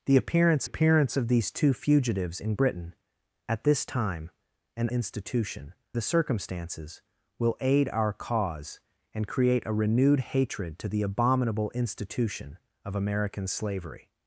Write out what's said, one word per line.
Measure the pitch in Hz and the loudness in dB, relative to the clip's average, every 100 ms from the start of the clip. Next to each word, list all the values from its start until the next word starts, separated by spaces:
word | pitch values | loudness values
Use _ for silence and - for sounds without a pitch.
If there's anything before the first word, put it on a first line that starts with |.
The | - 135 | 6 4
appearance | - 170 170 151 | 4 2 4 2
appearance | - - 160 160 139 139 | -2 2 4 6 4 0
of | 117 | 2
these | 123 - | 2 2
two | - 147 | 0 2
fugitives | 127 - 147 123 98 90 90 | 2 4 4 4 0 -2 -4
in | 107 104 | -4 0
Britain, | 135 87 85 - _ _ _ _ - | 0 0 -10 -14 _ _ _ _ -4
at | 113 | 0
this | 147 143 | 2 2
time, | - 127 104 82 80 _ _ _ _ | 0 -2 -2 -2 -8 _ _ _ _
and | - 117 | -2 0
institution | 123 113 101 - 123 107 - 71 - _ | 0 -4 -8 -4 -4 -2 -8 -12 -16 _
the | 120 | -6
circumstances, | - 170 156 110 - 90 87 - 78 - _ _ _ _ | 0 0 0 -4 -4 -8 -8 -10 -12 -14 _ _ _ _
will | 117 - | -2 0
aid | 131 143 135 | 2 2 2
our | 110 107 | 0 -2
cause, | - - 117 95 78 71 - _ _ _ | -2 -4 -2 -2 -4 -10 -16 _ _ _
and | 110 104 | -6 -4
create | - 123 123 | 2 2 2
a | - | 0
renewed | 107 107 117 139 143 | 0 2 4 4 4
hatred | - 131 131 - 87 80 | 0 -2 -2 -4 -6 -6
to | 104 | -4
the | 104 | -2
abominable | 101 98 120 131 123 107 107 | -2 0 2 2 0 -2 -4
institution | 123 120 - 101 - 113 - 69 80 _ _ | -2 -4 -4 -6 -2 -2 -4 -12 -16 _ _
of | 101 | -6
American | 98 101 104 104 - 95 | -2 0 0 -2 -4 -6
slavery. | - 107 98 82 60 _ _ | -4 -4 -4 -6 -14 _ _